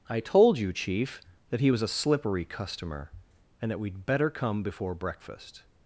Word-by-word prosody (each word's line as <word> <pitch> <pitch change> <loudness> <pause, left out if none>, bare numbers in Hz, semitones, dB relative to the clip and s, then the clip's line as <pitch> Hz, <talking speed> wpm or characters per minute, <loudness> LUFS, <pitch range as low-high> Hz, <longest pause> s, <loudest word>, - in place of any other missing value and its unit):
"I 115 -2 -1
told 205 - +7
you, 95 -3 -2
chief, 105 +8 -3 0.3
that 120 - -2
he 135 0 +5
was 120 -4 +3
a 110 - 0
slippery 110 - +1
customer, 80 -3 -8 0.5
and 115 -1 -3
that 110 - -5
we'd 95 -3 -8
better 140 +4 +2
come 110 -8 -3
before 100 -2 -5
breakfast!" 85 - -10
110 Hz, 175 wpm, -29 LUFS, 95-135 Hz, 0.5 s, told